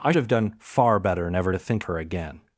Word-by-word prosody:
I 150 - +4
have 140 -7 +2
done 110 -3 +1
far 115 -1 +3
better 90 -3 -1
never 95 +1 0
to 95 - -1
think 110 +2 -3
her 85 -2 -4
again. 80 -3 -8
95 Hz, 235 wpm, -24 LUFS, 90-110 Hz, -, I